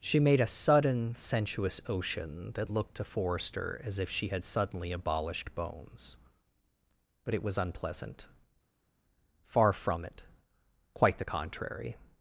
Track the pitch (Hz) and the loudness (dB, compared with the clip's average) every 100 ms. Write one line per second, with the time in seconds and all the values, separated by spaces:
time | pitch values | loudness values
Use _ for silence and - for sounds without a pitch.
0 | - 151 143 139 113 - 156 147 143 123 | 2 4 6 6 6 4 6 6 6 0
1 | 117 117 - 117 104 - 95 - - 95 | -2 0 0 2 0 0 0 0 -2 -2
2 | - - 82 78 101 113 107 107 104 - | -2 -2 -6 -8 -8 -6 -2 -2 -4 -8
3 | - 113 90 87 - 95 87 - 113 98 | -6 -2 0 0 -2 -4 -6 -6 -6 -4
4 | 90 - 101 95 - 113 101 90 87 90 | -2 -2 -2 -2 0 0 -2 -4 -6 -4
5 | 80 78 78 - - - 82 80 60 - | -2 -2 -2 -6 -8 -8 -8 -10 -16 -12
6 | - - - _ _ _ _ _ _ _ | -12 -12 -20 _ _ _ _ _ _ _
7 | _ _ - 104 104 98 90 - 80 - | _ _ -4 -2 -2 -2 -4 -4 -4 -4
8 | - - - - _ _ _ _ _ _ | -6 -12 -18 -20 _ _ _ _ _ _
9 | _ _ _ _ _ 127 107 92 - 85 | _ _ _ _ _ 4 4 4 -2 -4
10 | 82 - - - _ _ _ _ _ - | -6 -14 -20 -20 _ _ _ _ _ 2
11 | 107 - - 80 80 - - - - - | 2 2 -6 -4 -6 -8 -8 -8 -10 -12
12 | - _ | -20 _